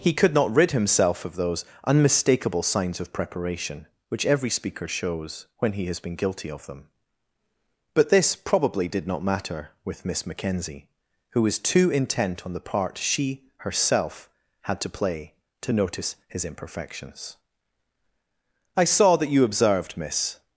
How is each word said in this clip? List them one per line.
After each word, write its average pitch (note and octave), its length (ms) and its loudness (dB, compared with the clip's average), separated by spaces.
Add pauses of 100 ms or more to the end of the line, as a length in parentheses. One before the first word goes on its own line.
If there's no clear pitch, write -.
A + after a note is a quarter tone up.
He E3+ 120 4
could D#3 200 4
not C#3+ 160 4
rid D#3 220 4
himself G2+ 560 2
of E2+ 100 -8
those F2 300 -2 (200)
unmistakable C3+ 760 4
signs F#2 380 -2
of F2 100 -8
preparation F2 720 -6 (220)
which - 180 -4
every C3 240 2
speaker - 380 -6
shows E2 600 -6 (100)
when G#2+ 160 0
he G2 140 -4
has F2+ 120 -6
been F2 160 -8
guilty F#2+ 340 -4
of D2 180 -12
them. C#2+ 200 -16 (1040)
But D#3 140 4
this F#3+ 260 4
probably G2+ 540 0
did E2+ 180 -4
not E2+ 160 -2
matter F#2+ 500 -4 (120)
with F#2+ 220 -8
Miss F2 200 -4
Mackenzie, F2 640 -6 (440)
who A#2+ 100 2
was G#2+ 180 0
too F3+ 300 2
intent A#2+ 560 -2
on F2+ 80 -8
the E2+ 80 -6
part - 360 -4
she C3+ 460 -4 (140)
herself - 720 -2 (320)
had - 180 -4
to - 100 -6
play E2 440 -4 (300)
to B2+ 100 -2
notice G2 440 -2 (120)
his F2 180 -8
imperfections. - 920 -12 (1400)
"I F#3 80 4
saw F3+ 320 6
that D3 160 -2
you C3+ 120 6
observed, G#2 540 2
Miss - 400 -6 (200)